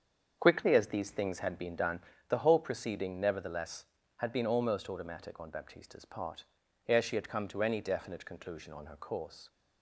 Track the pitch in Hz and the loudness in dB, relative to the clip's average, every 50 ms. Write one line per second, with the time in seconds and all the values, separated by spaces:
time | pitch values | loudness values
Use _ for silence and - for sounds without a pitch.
0 | _ _ _ _ _ _ _ _ - 175 170 - - 202 151 117 104 - - 104 | _ _ _ _ _ _ _ _ 6 6 6 8 4 6 6 6 6 4 -2 -2
1 | 98 - - - 101 95 90 - - 95 90 87 90 87 85 82 92 87 85 87 | -2 -2 -2 -2 -2 -2 -2 -2 -4 -4 -4 -4 -6 -6 -2 0 0 0 0 -4
2 | - - - - _ _ 123 120 - 156 165 160 160 - 123 - - 117 104 92 | -10 -16 -20 -20 _ _ -2 4 6 6 6 6 4 -2 -6 -4 -2 -4 -2 -2
3 | 98 92 92 90 98 101 98 95 90 92 85 85 82 - - - - _ _ _ | -2 -4 0 4 4 4 4 2 -4 -4 -4 -4 -6 -6 -10 -14 -16 _ _ _
4 | _ _ _ - - 117 117 127 117 107 117 123 120 117 104 92 - - 95 87 | _ _ _ -4 -4 -2 0 0 2 2 2 2 2 2 0 0 -2 -6 -6 -6
5 | 87 85 85 - - 85 - - 82 80 76 78 - - - 82 - - - - | -6 -8 -8 -8 -10 -12 -12 -12 -12 -8 -8 -10 -10 -10 -18 -18 -18 -16 -18 -18
6 | - _ - 120 92 80 - - - _ _ _ _ _ _ _ _ - 117 117 | -18 _ -8 -6 -6 -6 -6 -10 -18 _ _ _ _ _ _ _ _ 4 4 4
7 | 113 - 120 107 - - - 110 104 95 - 98 104 113 113 107 98 98 92 85 | 4 2 -2 -2 -4 -2 -4 -4 -4 -4 -2 0 0 2 0 -2 0 0 -2 -2
8 | - - 90 82 - - 90 82 - 90 85 80 - 78 76 73 73 76 73 76 | -2 -6 -10 -10 -10 -12 -14 -10 -10 -10 -10 -10 -10 -12 -12 -12 -12 -12 -14 -14
9 | - - 117 92 80 80 - - - - _ _ _ _ _ _ | -8 -6 -6 -6 -6 -10 -12 -20 -20 -20 _ _ _ _ _ _